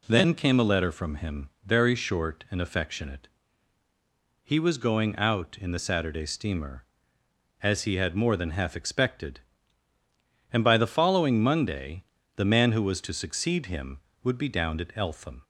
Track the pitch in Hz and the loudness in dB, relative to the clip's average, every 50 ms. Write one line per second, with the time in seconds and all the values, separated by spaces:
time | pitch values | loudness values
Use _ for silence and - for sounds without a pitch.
0 | _ - 113 117 92 82 165 - - 139 131 127 117 104 101 95 90 87 78 - | _ 4 6 6 6 6 2 2 2 4 4 4 4 4 4 2 2 0 -2 -4
1 | 90 80 73 76 82 78 73 73 69 - _ _ _ 95 113 117 120 120 123 117 | -6 -6 -4 -6 -6 -6 -6 -8 -10 -12 _ _ _ 0 2 4 4 2 2 0
2 | - - 101 85 82 80 78 _ - _ 98 87 87 - - 90 78 - - - | -2 -2 -2 -2 -2 -4 -6 _ -14 _ -4 -4 -4 -2 -2 -4 -4 -4 -8 -10
3 | 80 69 67 67 - _ _ _ _ _ _ _ _ _ _ _ _ _ _ _ | -10 -10 -10 -14 -16 _ _ _ _ _ _ _ _ _ _ _ _ _ _ _
4 | _ _ _ _ _ _ _ _ _ - 143 156 160 175 160 123 120 120 110 110 | _ _ _ _ _ _ _ _ _ -2 -2 2 2 0 0 0 0 2 2 2
5 | 110 107 98 - 104 113 110 95 85 - - - 101 90 85 87 - - 92 85 | 2 0 0 0 0 0 0 0 -4 -8 -10 -8 -6 -4 -4 -4 -2 0 -2 0
6 | 80 80 76 80 78 - - - - 107 95 85 76 69 65 65 _ _ _ _ | -2 -2 -6 -6 -6 -6 -8 -6 -4 -4 -4 -4 -6 -8 -12 -14 _ _ _ _
7 | _ _ _ _ _ _ _ _ _ _ _ _ - 101 104 - - 110 95 90 | _ _ _ _ _ _ _ _ _ _ _ _ 0 0 0 0 0 -2 -2 0
8 | 95 87 82 101 117 120 107 85 87 82 78 98 92 80 - 85 - - - - | -2 -2 0 0 2 2 2 0 -2 -4 -2 -2 -4 -4 -4 -8 -10 -4 0 0
9 | 131 120 - - - 71 67 - _ _ _ _ _ _ _ _ _ _ _ _ | 0 0 -2 -8 -12 -12 -12 -14 _ _ _ _ _ _ _ _ _ _ _ _
10 | _ _ _ _ _ _ _ _ _ _ - 117 110 117 113 110 113 - - 156 | _ _ _ _ _ _ _ _ _ _ -2 2 4 6 6 6 4 2 2 2
11 | 165 185 190 185 160 139 120 110 110 127 151 165 139 92 76 67 67 69 78 95 | 4 4 4 2 2 4 4 4 4 4 2 2 0 -2 -4 -6 -8 -10 -12 -12
12 | _ _ _ _ _ _ _ - 101 101 110 117 120 120 110 110 104 95 92 - | _ _ _ _ _ _ _ -2 2 4 6 6 6 4 4 2 0 0 -2 -4
13 | - - 90 - - 87 - - - 170 175 175 135 - 90 73 67 65 69 71 | -6 -8 -8 -8 -8 -8 -8 -6 -4 -2 -2 -2 -4 -4 -8 -8 -8 -10 -12 -16
14 | _ _ _ _ _ 123 127 123 147 139 - 90 82 80 80 80 87 - - 110 | _ _ _ _ _ -4 -2 -2 -6 -4 -2 -2 -2 0 -2 -4 -6 -8 -6 -6
15 | 101 85 76 - - 71 62 65 _ | -6 -6 -6 -10 -16 -16 -16 -16 _